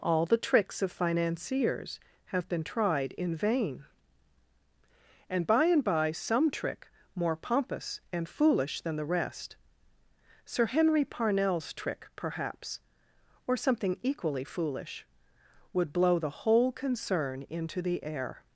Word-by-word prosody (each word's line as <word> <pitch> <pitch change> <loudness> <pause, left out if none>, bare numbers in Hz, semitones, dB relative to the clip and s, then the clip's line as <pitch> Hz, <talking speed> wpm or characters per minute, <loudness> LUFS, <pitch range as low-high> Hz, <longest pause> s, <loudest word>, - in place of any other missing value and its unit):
All 165 -1 +3
the 230 +7 +5
tricks 230 -5 +2
of 190 -2 +1
financiers 170 +9 -1 0.3
have 180 -1 -3
been 170 -3 -1
tried 160 - 0
in 175 -2 -3
vain; 210 - 0 1.4
and 185 -2 0
by 230 - +5
and 335 -4 +5
by 155 -6 +2
some 235 - +2
trick - - -5 0.3
more 170 -3 0
pompous 240 - -2
and 170 -2 -3
foolish 295 - +2
than 165 -2 -3
the 150 0 -3
rest; 175 +2 -3 0.9
Sir 235 - +1
Henry 310 +3 +4
Parnell's 195 -8 0
trick, - - -6
perhaps, - - -5 0.7
or 255 - +2
something 225 -8 0
equally 160 - -1
foolish, 150 -1 -5 0.7
would 175 -5 0
blow 180 0 +5
the 155 -3 -2
whole 230 - +4
concern 185 - -2
into 165 +4 -5
the 180 0 -2
air. 150 -4 -6
180 Hz, 130 wpm, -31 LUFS, 160-235 Hz, 1.4 s, the